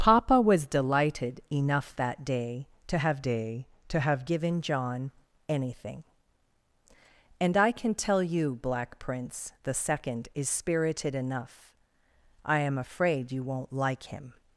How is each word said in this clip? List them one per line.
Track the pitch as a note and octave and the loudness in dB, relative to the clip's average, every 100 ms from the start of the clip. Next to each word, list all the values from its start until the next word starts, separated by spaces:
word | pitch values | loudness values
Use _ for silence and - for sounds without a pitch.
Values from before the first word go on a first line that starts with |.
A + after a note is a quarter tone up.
Papa | - A3+ - C4 | 8 6 8 6
was | G#3+ F#3 | 8 4
delighted | C#3+ C#3+ C3 C#3 D3+ - B2 C#3 _ | 4 0 2 2 2 0 -8 -8 _
enough | D3 C#3+ C#3+ - | 0 2 0 -2
that | - B2 - | -4 -4 -4
day | C3+ B2+ A#2+ B2 C#3 _ - | -4 -2 -2 -8 -12 _ -4
to | E3+ | 0
have | D#3+ C#3 | 0 0
day | C3 A#2 A2+ A#2 - _ - | -2 -2 -2 -8 -12 _ -4
to | E3 | 0
have | C#3+ C#3 | 2 0
given | B2+ E3 E3+ E3+ | 0 -2 0 -2
John | D#3 C#3 B2 B2 C3+ _ _ _ - | -2 -2 -2 -4 -6 _ _ _ -4
anything. | D3 B2+ A#2 G#2 C3 - _ _ _ _ _ _ _ _ - _ _ _ _ | -2 -2 -6 -12 -14 -18 _ _ _ _ _ _ _ _ -20 _ _ _ _
And | F3+ F#3 | 2 4
I | G#3+ | 2
can | A#3+ A#3 | 2 -2
tell | G#3 - G3 | -2 2 2
you, | F3+ E3+ D3+ A#2+ | 2 0 0 -2
Black | B2+ B2 A#2+ - | -4 -4 -6 -8
Prince | - B2+ B2 - - _ | -8 -6 -8 -10 -14 _
the | - | -6
second | C3 - D3+ - A#2 A2+ | -4 -2 -2 -4 -6 -8
is | D3 C3+ | -6 -4
spirited | - - E3 D#3+ D3+ D3+ C3+ | -2 0 0 0 0 -4 -4
enough; | B2+ C3 A2+ - - _ _ _ _ _ _ _ | -4 -4 -8 -18 -20 _ _ _ _ _ _ _
I | - D3+ | 0 0
am | C#3+ C3+ | 2 -2
afraid | B2+ - F3+ C#3+ B2 | -6 0 2 2 -2
you | C3 | -4
won't | B2+ C3 C3 | -4 -6 -4
like | C3+ C3+ C3 - | 0 0 -2 -8
him." | - C3 - _ | -14 -14 -20 _